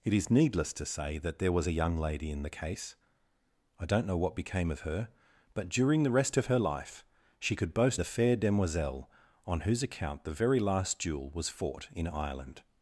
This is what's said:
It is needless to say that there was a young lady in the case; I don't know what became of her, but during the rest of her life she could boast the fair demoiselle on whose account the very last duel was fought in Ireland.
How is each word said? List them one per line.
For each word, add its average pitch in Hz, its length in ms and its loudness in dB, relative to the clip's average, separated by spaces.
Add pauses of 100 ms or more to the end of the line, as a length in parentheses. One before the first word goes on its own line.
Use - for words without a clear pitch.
It 101 100 2
is 104 180 2
needless 113 420 4
to 76 120 -6
say 76 340 -4
that 80 180 -4
there 95 140 2
was 87 160 2
a 87 40 0
young 82 240 2
lady 78 360 -2
in 73 100 -4
the 73 80 -6
case; - 460 -8 (800)
I 87 80 -6
don't 101 220 2
know 95 100 0
what 85 180 0
became 87 360 0
of 71 80 -4
her, 87 300 -4 (440)
but 95 160 -4
during 139 320 4
the 127 160 4
rest 139 200 2
of 131 100 2
her 127 100 4
life - 480 -2 (320)
she - 180 -2
could 87 160 -2
boast 117 300 2
the 87 140 -4
fair 120 260 4
demoiselle 85 720 0 (380)
on 85 140 0
whose 113 200 0
account 73 440 -6
the 78 120 -6
very 123 220 2
last 95 400 0
duel 69 320 -4
was 80 180 -4
fought 69 440 -6
in 82 140 -4
Ireland. 71 540 -6 (220)